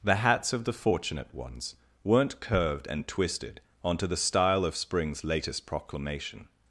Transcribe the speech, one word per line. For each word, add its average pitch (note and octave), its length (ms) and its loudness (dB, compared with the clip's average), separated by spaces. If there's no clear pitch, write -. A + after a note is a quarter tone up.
The G2 120 6
hats A#2+ 360 4
of A#2 140 -2
the A#2+ 80 -2
fortunate - 600 0
ones B1 420 -10
weren't B2+ 360 4
curved E2 480 0
and D2+ 200 -4
twisted - 540 -4
onto F2 240 0
the F2 100 0
style F#2+ 480 2
of D#2+ 100 -2
spring's D#2+ 480 -2
latest D#2+ 420 -4
proclamation. C#2+ 800 -8